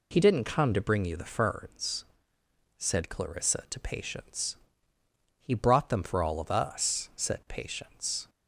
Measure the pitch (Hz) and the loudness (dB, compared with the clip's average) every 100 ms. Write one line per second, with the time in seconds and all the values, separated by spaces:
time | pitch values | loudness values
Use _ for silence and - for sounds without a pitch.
0 | _ 175 202 165 110 - 143 98 - 107 | _ 6 6 6 0 2 4 2 2 2
1 | 90 80 - - 107 - - - - - | 2 -4 -6 0 0 0 -12 -8 -6 -6
2 | - _ _ _ _ _ _ _ - 92 | -10 _ _ _ _ _ _ _ -2 -2
3 | 85 - 78 - - - - - - - | -2 -6 -6 -4 -2 -2 -6 -10 -6 -6
4 | - - - - - - _ _ _ _ | -8 -10 -12 -8 -6 -8 _ _ _ _
5 | _ _ _ _ - 120 120 131 - 107 | _ _ _ _ -4 2 6 4 4 -4
6 | 85 92 80 78 80 101 135 - - - | 0 0 0 -2 0 0 0 -4 -4 -4
7 | - - - - _ - 64 - - - | -8 -8 -6 -6 _ -10 -8 -12 -12 -10
8 | - - - _ | -6 -6 -8 _